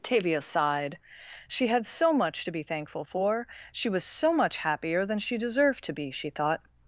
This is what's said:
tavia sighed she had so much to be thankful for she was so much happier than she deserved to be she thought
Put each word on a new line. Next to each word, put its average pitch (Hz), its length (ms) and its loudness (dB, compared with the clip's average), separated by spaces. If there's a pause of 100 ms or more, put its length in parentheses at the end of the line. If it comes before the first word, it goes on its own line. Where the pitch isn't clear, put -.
tavia 175 380 0
sighed 147 560 0 (500)
she - 200 2
had 233 180 2
so 330 260 4
much 196 340 0
to 175 100 -4
be 160 100 -6
thankful 156 400 -6
for 208 460 -2 (240)
she - 160 -2
was 185 160 0
so - 280 2
much 247 260 2
happier 160 460 0
than 214 140 -2
she 240 180 -2
deserved 247 460 2
to 156 100 -6
be 143 200 -6
she - 160 -8
thought 151 340 -2 (240)